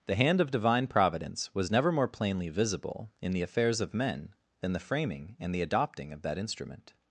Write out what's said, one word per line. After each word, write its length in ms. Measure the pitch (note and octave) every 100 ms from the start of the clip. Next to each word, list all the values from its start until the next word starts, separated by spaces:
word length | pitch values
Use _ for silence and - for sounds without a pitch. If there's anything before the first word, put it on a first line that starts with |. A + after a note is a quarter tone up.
| -
The 80 |
hand 260 | G2 C3+ F#3
of 100 | D3
Divine 360 | C3 A2+ A#2+ B2+
Providence 640 | G#2+ F#2 E2 D2 F2+ -
was 180 | G2 F#2
never 200 | A2 D#3+
more 160 | D#3+ B2+
plainly 420 | - G#2 F#2+ E2+
visible 600 | D#2 A2+ F2 - - G#2+ _
in 100 | F#2
the 100 | F#2
affairs 380 | F2 - A#2 A2+
of 120 | F2+
men 400 | G#2+ B2+ C#2 E2+ _ _ _
than 140 | F#2
the 60 | F2
framing 560 | - C#3 D3 C#2+ E2 A2+
and 140 | F2+
the 80 | F2+
adopting 500 | E2+ G#2+ D3 - C#2+
of 100 | D2
that 140 | D#2 D#2
instrument. 560 | A2 - - C2 - _ _